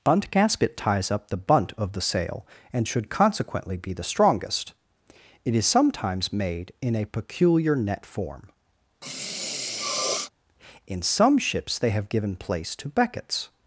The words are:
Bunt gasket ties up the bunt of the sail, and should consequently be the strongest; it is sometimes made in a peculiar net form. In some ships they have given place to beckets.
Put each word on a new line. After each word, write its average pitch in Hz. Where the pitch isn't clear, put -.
Bunt 170
gasket 202
ties 101
up 101
the 101
bunt 120
of 98
the 98
sail, -
and 117
should -
consequently -
be 90
the 85
strongest; -
it 117
is 110
sometimes 98
made 90
in 117
a 107
peculiar 165
net 101
form. 73
In 90
some 254
ships -
they 123
have 104
given 101
place 85
to -
beckets. -